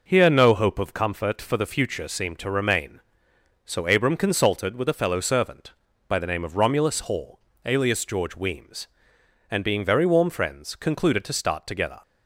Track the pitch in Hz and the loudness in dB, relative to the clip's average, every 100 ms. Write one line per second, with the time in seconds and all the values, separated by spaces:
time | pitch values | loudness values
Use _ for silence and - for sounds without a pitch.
0 | _ 185 175 139 123 104 107 - 98 - | _ 6 6 8 6 6 2 0 -8 -2
1 | 107 98 104 - - 113 104 - 131 - | -4 -2 -4 -4 -4 -2 -2 -2 -4 -4
2 | 78 - 90 82 98 98 101 92 69 - | -8 -6 -6 -6 -4 -2 2 0 -2 -20
3 | _ _ _ _ _ _ - - 85 104 | _ _ _ _ _ _ -8 -4 2 2
4 | 123 165 196 180 117 90 95 123 127 - | 2 0 -2 2 2 2 -6 -4 -6 -2
5 | 104 90 - 127 110 - - _ _ _ | -2 -2 0 0 -2 -8 -20 _ _ _
6 | _ 95 87 87 85 87 110 143 151 - | _ -4 -2 -4 -4 0 2 2 -2 -4
7 | - 92 - - _ _ 120 135 127 113 | -4 -6 -6 -20 _ _ -2 0 0 -2
8 | - 101 85 - 95 71 - - - _ | -4 -4 -4 -4 -6 -6 -12 -16 -16 _
9 | _ _ _ _ _ 104 98 104 98 117 | _ _ _ _ _ -4 -2 -2 2 2
10 | 175 170 175 - 85 69 76 - 165 151 | 4 2 2 -2 -6 -6 -16 -6 -4 0
11 | 175 104 - - - 78 - 95 80 65 | 0 0 -2 -4 -4 -4 -8 -6 -6 -6
12 | _ _ | _ _